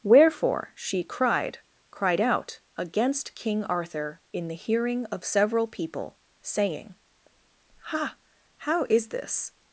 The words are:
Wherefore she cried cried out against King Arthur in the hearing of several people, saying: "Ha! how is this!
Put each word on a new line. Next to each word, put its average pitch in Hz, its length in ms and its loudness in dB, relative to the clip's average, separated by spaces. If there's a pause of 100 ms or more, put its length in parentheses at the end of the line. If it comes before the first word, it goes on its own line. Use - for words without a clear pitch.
Wherefore 220 680 6
she - 300 -4
cried 175 560 -2 (320)
cried 180 300 0
out 220 380 0 (180)
against 226 580 -2
King 214 300 -2
Arthur 165 560 -4 (120)
in 170 140 -4
the 165 80 -6
hearing 240 560 -2
of - 140 -6
several 226 420 2
people, 160 500 -8 (240)
saying: 180 540 -4 (960)
"Ha! 311 280 -4 (420)
how 320 300 0
is 220 200 2
this! - 460 -8 (180)